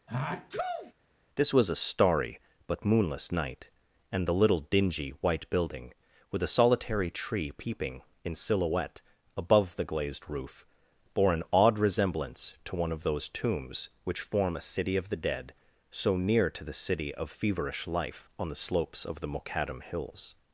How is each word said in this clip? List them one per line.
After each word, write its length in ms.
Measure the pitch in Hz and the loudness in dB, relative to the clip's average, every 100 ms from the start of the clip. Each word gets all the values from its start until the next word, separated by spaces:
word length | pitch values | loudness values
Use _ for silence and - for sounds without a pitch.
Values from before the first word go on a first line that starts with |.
| - 120 127 - - 403 719 679 339 _ _ _ _ | -6 -6 -4 -8 -8 -6 -4 -6 -10 _ _ _ _
This 200 | - 143 | 0 4
was 160 | 135 98 | 6 4
a 60 | 78 | 0
starry 640 | - - 95 80 60 57 _ _ - | -2 4 4 4 0 -8 _ _ -6
but 180 | 85 | -2
moonless 480 | 101 113 90 69 - | 4 4 4 -2 -2
night, 380 | 87 69 - - _ _ _ _ | -2 -4 -8 -18 _ _ _ _
and 160 | 101 87 | -2 0
the 60 | |
little 260 | 90 107 87 | 4 4 4
dingy 540 | 73 98 98 80 69 - | 2 2 2 -2 -8 -2
white 260 | 87 82 - | -2 -2 -2
building 460 | 90 82 65 60 - _ _ _ | -2 -2 -6 -12 -20 _ _ _
with 120 | 90 | -4
a 120 | 85 | 0
solitary 600 | - 120 123 - 107 90 | 4 4 4 0 -2 -2
tree 400 | - - 107 73 | -4 -4 -2 -4
peeping, 500 | - 87 78 71 65 - _ | -6 -8 -6 -6 -8 -18 _
in 100 | 87 | -6
silhouette, 680 | 80 - 104 85 87 76 - _ _ _ - | -4 0 2 2 0 -2 -10 _ _ _ -10
above 400 | 87 107 92 - | 6 6 6 -4
the 80 | |
glazed 440 | 82 78 73 69 - | -2 -2 -2 -6 -8
roof, 380 | 71 65 - - _ _ _ _ | -8 -8 -14 -20 _ _ _ _
bore 180 | - 95 | 4 4
an 120 | 82 - | 4 4
odd 260 | 92 110 107 | 6 6 6
resemblance 800 | 104 95 95 80 67 - - - | 2 2 0 0 -6 -6 -10 -10
to 120 | - 87 | -8 -2
one 160 | 82 | -2
of 120 | 80 | 0
those 260 | 80 73 - | -2 -2 -4
tombs 600 | - 120 85 65 - - _ | -4 -2 -2 -4 -8 -10 _
which 240 | - 87 - | -6 -6 -2
form 300 | 104 92 80 | 0 0 0
a 120 | - | -2
city 280 | - 90 95 | -2 0 -2
of 140 | 90 | -2
the 60 | 87 | -2
dead 380 | 80 65 65 - _ _ _ | -2 -4 -8 -20 _ _ _
so 240 | - 107 92 | 0 2 2
near 340 | 92 113 85 | 4 4 2
to 140 | - | -2
the 100 | 73 | -4
city 400 | - - 85 73 | -2 0 -2 -4
of 160 | 67 78 | -6 -8
feverish 560 | - 107 87 69 - - | -4 -2 -2 -4 -6 -4
life 420 | 85 67 - - - | -4 -4 -10 -20 -8
on 100 | 85 | -6
the 120 | 71 | -4
slopes 440 | - 87 78 - - | 0 0 -2 -6 -6
of 140 | 82 | -6
the 80 | 76 | -6
Mokattam 540 | 71 - 82 73 64 | -6 -6 -4 -4 -8
Hills. 540 | - 87 69 - - - _ | -8 -8 -8 -10 -14 -16 _